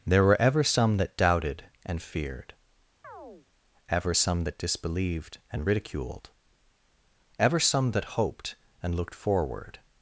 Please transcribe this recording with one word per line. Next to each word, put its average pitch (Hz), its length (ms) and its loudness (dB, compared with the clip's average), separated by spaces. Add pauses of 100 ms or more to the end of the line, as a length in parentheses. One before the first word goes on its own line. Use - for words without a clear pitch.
There 95 180 6
were 101 180 6
ever 135 220 4
some 110 340 2
that - 180 -2
doubted 87 500 2 (200)
and 82 160 -4
feared, 78 540 -8 (1300)
ever 87 260 0
some 87 320 0
that 78 120 -6
disbelieved 85 840 -4 (120)
and 76 160 -4
ridiculed, 90 640 -4 (1080)
ever 139 200 4
some 131 340 2
that - 260 -2
hoped - 380 -4 (260)
and 87 120 0
looked 85 200 -4
forward. 80 640 -4 (240)